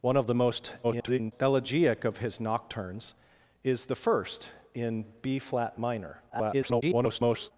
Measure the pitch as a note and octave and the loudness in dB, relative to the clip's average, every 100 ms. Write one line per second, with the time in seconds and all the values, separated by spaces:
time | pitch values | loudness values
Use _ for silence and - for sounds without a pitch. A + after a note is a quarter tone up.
0 | B2 C#3 A#2 A#2+ B2 A#2 - - A#2 A#2 | 4 2 4 4 4 2 -8 -2 0 0
1 | A#2 B2 A2 - C3+ C3+ B2+ D3+ D#3 A2 | 0 -2 -2 0 2 2 2 2 2 2
2 | A#2 - A#2 - A2 A2 - - F#2 G2 | -2 -2 -6 -4 -2 -4 -4 -10 -8 -10
3 | - - _ _ _ _ C3 B2 - B2+ | -14 -18 _ _ _ _ 0 0 -2 -2
4 | A3+ E3 F2+ - - - - B2 A#2 A2+ | 2 0 -2 -10 -14 -18 -14 -6 -4 -4
5 | G#2 - C3+ C3+ - B2+ A#2 - A#2 A2+ | -6 -8 -4 -4 -2 -2 -2 -2 -4 -4
6 | E2 - _ - G#2+ C3+ C3 A#2+ C#3+ A#2+ | -8 -16 _ -2 2 2 2 2 4 2
7 | B2 - A#2+ A2+ - | 2 2 2 2 -4